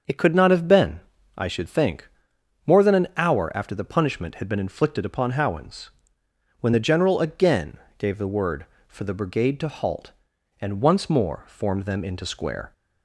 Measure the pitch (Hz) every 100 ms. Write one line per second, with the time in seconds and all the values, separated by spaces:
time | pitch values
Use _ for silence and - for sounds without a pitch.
0 | - - 175 175 185 180 170 196 90 78
1 | _ _ _ - 90 - 85 - 131 73
2 | - _ _ _ _ _ - 185 202 190
3 | 180 - 170 123 80 101 - - 92 -
4 | 147 - 82 - 98 101 95 - 151 -
5 | 95 - 123 127 139 80 95 - - _
6 | _ _ _ _ _ _ 117 113 113 160
7 | 185 180 160 - 180 117 76 - _ _
8 | 104 98 98 101 92 73 - _ _ -
9 | 101 95 95 113 123 143 156 - 98 -
10 | - _ _ _ _ _ 101 101 139 190
11 | - 151 90 64 - - 104 95 95 98
12 | 92 92 92 - 80 55 53 _ _ _